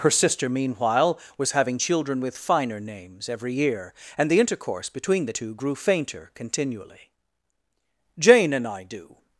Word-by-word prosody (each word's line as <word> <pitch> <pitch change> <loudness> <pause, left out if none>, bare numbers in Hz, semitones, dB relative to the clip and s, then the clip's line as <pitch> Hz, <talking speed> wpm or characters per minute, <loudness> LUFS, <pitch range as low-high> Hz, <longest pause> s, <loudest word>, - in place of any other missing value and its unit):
Her 155 - +4
sister, 155 -7 +3
meanwhile, 130 +4 +1 0.2
was 140 -1 0
having 130 -3 +1
children 140 -1 -1
with 130 -1 -6
finer 135 - -1
names 100 -2 -13
every 120 +1 -6
year 125 -10 -2 0.2
and 150 +2 +1
the - - +6
intercourse 470 - -1
between 190 -3 -1
the 115 - -6
two 110 -1 -7
grew 140 +5 -4
fainter 150 +1 -2
continually. 120 -2 -7 1.1
"Jane 210 -3 +8
and 125 -4 -2
I 100 -3 -10
do 90 - -16
135 Hz, 155 wpm, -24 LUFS, 115-155 Hz, 1.1 s, Jane